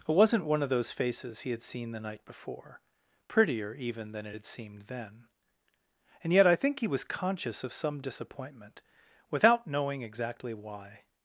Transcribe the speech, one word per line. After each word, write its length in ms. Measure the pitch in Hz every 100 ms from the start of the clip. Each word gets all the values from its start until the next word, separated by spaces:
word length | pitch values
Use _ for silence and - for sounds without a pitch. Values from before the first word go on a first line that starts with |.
| -
It 40 |
wasn't 320 | 160 214 220
one 180 | 147 151
of 60 | 139
those 220 | 123 117
faces 500 | - 123 117 123 110
he 100 | 131
had 100 | 117
seen 300 | - 131 117
the 80 | 113
night 260 | 107 107
before, 560 | - - - 123 147 123 _ _ _ _ _
prettier 460 | - 196 113 104
even 360 | 135 123 113 107
than 140 | 107
it 100 | 107
had 120 | 104
seemed 380 | - - 107 104
then; 440 | 104 127 107 110 120 _ _ _ _ _ _ _ _ -
and 100 | 165
yet 140 | 185 185
I 80 |
think 280 | 175 285 277
he 60 | 214
was 160 | 139
conscious 640 | - - 185 190 123 -
of 80 | 123
some 280 | - 151 147
disappointment, 840 | 131 - 117 - 131 127 104 - _ _ _ _ _
without 360 | 143 220 240 202
knowing 360 | 143 139 139
exactly 520 | 113 110 117 117 120
why. 520 | 107 104 104 101 104 _ _